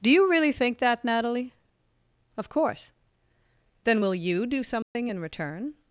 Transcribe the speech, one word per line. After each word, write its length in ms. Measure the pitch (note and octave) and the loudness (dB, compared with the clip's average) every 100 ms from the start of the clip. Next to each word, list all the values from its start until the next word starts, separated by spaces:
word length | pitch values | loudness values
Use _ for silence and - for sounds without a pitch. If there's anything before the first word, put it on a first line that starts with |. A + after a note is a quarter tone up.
"Do 80 | A3 | 6
you 180 | E4 F#4+ | 6 6
really 240 | E4+ D4+ | 4 2
think 280 | C4+ B3 A#3+ | 2 -2 2
that, 260 | B3 A#3 | 0 0
Natalie?" 480 | A#3+ A#3 A#3 A#3+ B3 _ _ _ _ _ _ _ _ | 0 0 0 -4 -6 _ _ _ _ _ _ _ _
"Of 140 | - - | -12 -4
course." 400 | D4 C#4+ G#3 - _ _ _ _ _ _ _ _ _ | 0 0 -2 -14 _ _ _ _ _ _ _ _ _
"Then 180 | - A3 | 0 2
will 160 | G3 | 2
you 320 | F#3 E3+ F3 B3 | 0 -2 -2 -2
do 160 | C4+ | -4
something 460 | A#3+ A#3 A3 A#3+ A#3+ | -4 -6 -6 -6 -6
in 120 | F#3+ | -6
return?" 520 | D#3+ - D3+ D#3+ C#4 D4+ _ | -8 -8 -8 -8 -10 -12 _